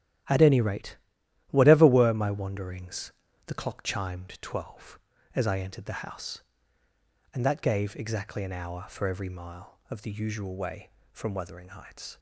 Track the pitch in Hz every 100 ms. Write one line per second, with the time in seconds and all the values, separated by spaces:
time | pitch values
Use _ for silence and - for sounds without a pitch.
0 | _ _ - 139 156 131 107 98 - -
1 | _ _ _ _ _ 139 131 151 156 123
2 | 117 110 104 101 98 98 92 92 90 -
3 | - _ _ _ - - 123 - - 107
4 | 95 90 92 - - 95 - - - -
5 | _ _ _ - 107 95 92 - 104 -
6 | - - - - _ _ _ _ _ _
7 | _ _ _ 135 127 143 135 104 104 -
8 | 107 110 - - 95 90 87 87 90 -
9 | 98 92 95 92 87 87 95 _ _ 104
10 | 117 104 107 104 98 92 90 87 - _
11 | _ - 113 95 87 87 90 90 - -
12 | - -